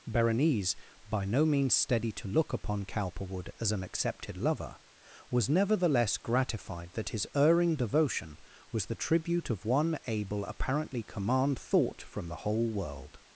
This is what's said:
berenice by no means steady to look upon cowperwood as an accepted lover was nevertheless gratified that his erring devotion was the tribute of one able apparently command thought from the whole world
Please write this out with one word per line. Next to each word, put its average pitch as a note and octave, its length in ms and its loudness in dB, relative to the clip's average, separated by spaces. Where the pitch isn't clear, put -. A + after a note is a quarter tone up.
berenice A#2 680 2
by G2+ 160 0
no B2 200 4
means C#3 280 2
steady A2+ 400 0
to - 140 -8
look A#2 260 0
upon G#2 320 -2
cowperwood F#2 720 -4
as G#2 120 0
an G2 120 -2
accepted - 540 -6
lover G#2+ 420 -2
was A#2+ 200 2
nevertheless E3+ 680 4
gratified G2+ 760 -2
that A2 160 -4
his - 260 -4
erring E3 400 4
devotion B2 640 0
was - 160 -4
the - 80 -4
tribute E3+ 540 0
of G#2+ 160 -2
one D3 320 2
able G#2 380 -2
apparently C3+ 580 -2
command C3 540 0
thought - 440 0
from - 260 -8
the E2 100 -6
whole A2+ 340 0
world D2 500 -6